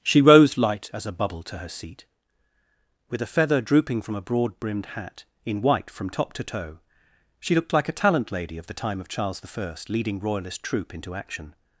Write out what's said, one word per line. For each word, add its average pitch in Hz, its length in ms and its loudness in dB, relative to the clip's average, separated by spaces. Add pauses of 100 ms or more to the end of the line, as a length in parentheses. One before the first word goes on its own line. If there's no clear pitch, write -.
She - 180 4
rose 151 360 10
light 107 360 -2
as 110 120 -8
a 107 60 -6
bubble 90 320 -4
to - 160 -12
her 82 100 -12
seat. - 360 -14 (1040)
With 117 120 -6
a 117 60 -4
feather 151 340 2
drooping 139 400 2
from 110 140 -6
a 101 60 -6
broad 120 380 -2
brimmed 104 280 -4
hat, - 380 -14 (200)
in 104 160 -4
white 127 280 0
from - 200 -8
top - 240 -6
to 131 100 -10
toe, 80 360 -10 (600)
she - 160 -2
looked 165 180 0
like 151 160 2
a - 40 -8
talent 165 380 0
lady 85 260 -6
of 82 100 -12
the 90 60 -12
time 101 260 -6
of 90 80 -10
Charles 101 320 -4
the - 80 -16
First 90 420 -10
leading 104 300 -2
royalist 98 440 -6
troop - 300 -4
into 90 220 -10
action. 80 400 -12 (240)